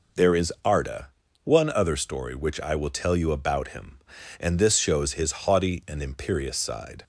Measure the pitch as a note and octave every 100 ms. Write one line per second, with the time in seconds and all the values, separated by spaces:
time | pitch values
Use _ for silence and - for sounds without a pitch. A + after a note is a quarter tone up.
0 | _ - F2+ E2+ E2+ - A2 F#2+ C2+ -
1 | - _ _ _ - D#3 D#3 G#2+ E2+ D2
2 | - C#2 B1 C2 D#2 - D2+ D2+ D2 -
3 | F2+ F2+ D#2+ D2 D2 C#2+ - A#1+ G1+ -
4 | _ - - - F2 F2 G#2+ - - D2+
5 | D2 - D#2 - - G2 F#2 F2 - D2
6 | C#2+ C2 - E2 C2+ - - A1+ A1+ -